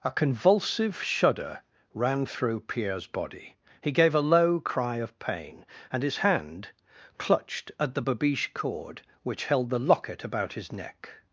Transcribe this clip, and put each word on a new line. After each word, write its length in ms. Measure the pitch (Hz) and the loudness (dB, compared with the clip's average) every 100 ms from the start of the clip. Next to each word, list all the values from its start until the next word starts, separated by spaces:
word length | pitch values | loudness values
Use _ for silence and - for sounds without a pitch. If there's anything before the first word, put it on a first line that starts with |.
A 60 | 131 | -2
convulsive 920 | - 147 117 180 208 - - 220 175 | 0 0 6 6 6 2 -2 -2 -2
shudder 580 | - - 165 98 73 - _ _ _ | -6 2 4 2 -6 -10 _ _ _
ran 320 | 107 123 135 | -2 0 0
through 360 | 135 - 120 113 | -2 -2 0 -2
Pierre's 440 | - 127 104 95 | -4 -4 -2 -4
body. 500 | - 95 82 - - _ _ - | -6 -6 -6 -10 -18 _ _ -6
He 100 | 147 | -2
gave 240 | 139 165 | 4 6
a 40 | 151 | 4
low 400 | 147 165 170 175 | 6 6 6 2
cry 380 | - - 120 117 | -2 -2 -2 -2
of 200 | 117 _ | -6 _
pain, 440 | - 90 78 - - - - | -6 -6 -8 -18 -20 -20 -6
and 100 | 131 | -2
his 160 | 139 - | -2 0
hand 520 | 202 147 76 85 - _ _ - - - | 0 0 -4 -12 -14 _ _ -20 -20 -12
clutched 520 | - 196 - - - - | 2 2 2 -12 -12 -4
at 140 | 143 | -4
the 80 | 135 | -2
babiche 540 | 127 117 147 135 - | -2 0 0 0 -4
cord 480 | - 139 82 80 82 _ _ | -4 -4 -4 -8 -14 _ _
which 220 | 123 110 | -8 -6
held 240 | - 139 120 | 0 0 2
the 100 | 123 | -2
locket 440 | 139 170 - 92 | 4 2 2 -10
about 300 | 113 110 98 | -6 -4 -4
his 180 | - 98 | -6 -10
neck. 480 | 104 - - - - _ | -10 -10 -14 -20 -20 _